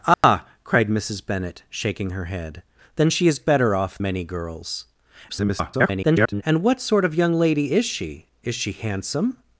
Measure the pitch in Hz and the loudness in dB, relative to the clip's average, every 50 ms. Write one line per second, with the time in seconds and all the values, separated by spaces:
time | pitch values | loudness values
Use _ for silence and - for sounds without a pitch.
0 | - - 175 _ - 135 104 80 - - - _ _ - - 123 110 104 110 107 | 4 2 2 _ 4 4 4 2 -4 -14 -20 _ _ 0 2 2 2 2 0 -2
1 | - - 107 95 _ - 104 95 92 - - - _ _ - - - 107 95 - | -2 -4 -10 -10 _ -4 -4 -2 -4 -6 -8 -12 _ _ -12 -4 -4 -4 -2 -2
2 | 101 92 90 95 90 82 98 90 82 80 76 - _ _ _ _ - _ _ - | -6 -6 -4 -6 -6 -6 -6 -8 -8 -10 -12 -14 _ _ _ _ -20 _ _ 2
3 | 151 160 - - 180 170 143 131 _ 160 147 135 127 110 98 95 98 92 - - | 2 2 2 4 2 2 2 2 _ 2 4 4 4 2 2 0 0 -2 -4 -4
4 | 101 98 95 92 87 82 90 87 85 82 82 80 87 - - - - _ _ _ | -4 -2 -2 -4 -4 -4 -6 -8 -6 -8 -10 -12 -10 -10 -12 -12 -12 _ _ _
5 | _ _ _ - - - - - 101 101 95 - 82 - - 127 147 - 98 95 | _ _ _ -20 -16 -12 -4 -2 -2 -2 0 -2 -4 -6 0 0 0 2 2 2
6 | 95 156 160 165 - - 101 101 - 156 160 165 175 233 262 - - - 220 202 | 4 4 4 4 2 2 0 -4 0 0 0 2 2 0 0 0 -2 0 0 2
7 | 180 170 151 170 175 170 170 165 165 165 156 147 147 - 147 208 233 - - - | 2 2 2 2 2 2 2 2 2 2 2 0 0 2 0 0 0 0 -6 -6
8 | 92 78 73 78 - _ _ _ _ 117 117 - - 104 92 - - 110 98 95 | -8 -8 -10 -14 -18 _ _ _ _ -6 -6 -4 -6 -6 -6 -6 -6 -4 -4 -4
9 | - - - 143 196 254 262 _ _ _ _ | -6 -4 -2 -2 -2 -2 -4 _ _ _ _